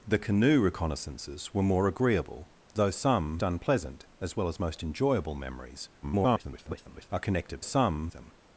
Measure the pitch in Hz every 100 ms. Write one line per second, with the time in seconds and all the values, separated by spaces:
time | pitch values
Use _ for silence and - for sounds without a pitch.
0 | - 104 - 101 127 151 98 - 82 71
1 | - 65 - 71 - 101 98 92 98 92
2 | 123 95 71 62 - - - - 101 -
3 | 139 117 76 82 98 87 - 127 73 67
4 | - - 90 - 87 80 85 - 82 76
5 | 139 120 78 71 65 64 62 65 - -
6 | 71 98 120 117 - 65 - - - 71
7 | - 92 - 90 - 69 - 139 117 78
8 | 80 - 62 - _